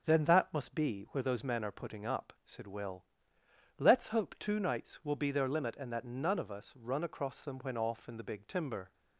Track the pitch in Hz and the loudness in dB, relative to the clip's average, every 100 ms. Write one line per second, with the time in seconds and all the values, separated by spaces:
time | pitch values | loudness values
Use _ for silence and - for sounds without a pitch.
0 | - 160 156 175 - 151 - - 151 98 | 6 4 8 6 6 -4 -2 -2 0 -2
1 | - 143 127 123 135 120 107 - 120 104 | -4 -2 0 0 0 -2 -2 -6 -8 -6
2 | 107 127 - - - - 104 101 101 92 | -4 -4 -6 -20 -16 -14 -8 -6 -6 -6
3 | _ _ _ _ _ - _ - 143 - | _ _ _ _ _ -20 _ 4 6 6
4 | - 220 180 - - 208 185 120 - - | 4 -2 -2 -6 -2 0 0 -2 -4 -10
5 | 147 135 143 139 131 151 123 - 127 117 | -2 0 2 2 2 0 -2 -4 -4 -4
6 | 120 123 160 196 104 101 - 127 117 139 | -4 -2 0 0 -2 -8 -10 -12 -2 -2
7 | 165 - 135 - - 131 131 120 113 113 | -2 -4 -4 -4 -8 -6 -4 0 0 -2
8 | - 113 107 104 - 185 151 107 92 _ | -8 -8 -6 -8 -4 -4 -2 -6 -8 _
9 | _ | _